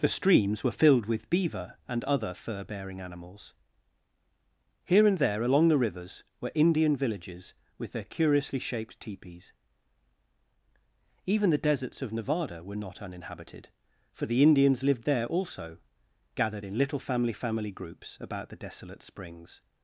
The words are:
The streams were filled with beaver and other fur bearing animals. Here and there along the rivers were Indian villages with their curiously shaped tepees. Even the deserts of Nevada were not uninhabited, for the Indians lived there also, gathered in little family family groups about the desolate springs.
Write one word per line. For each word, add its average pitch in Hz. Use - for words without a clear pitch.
The 151
streams 107
were 123
filled 131
with 110
beaver 131
and 120
other 110
fur 98
bearing 98
animals. 90
Here 208
and 202
there 110
along 139
the 156
rivers 90
were 123
Indian 156
villages 98
with 110
their 110
curiously 143
shaped 113
tepees. 90
Even 202
the 151
deserts 147
of 110
Nevada 113
were 98
not 104
uninhabited, 90
for -
the 120
Indians 139
lived 135
there 123
also, 87
gathered 104
in 101
little 135
family 123
family 110
groups 85
about 101
the -
desolate 90
springs. 85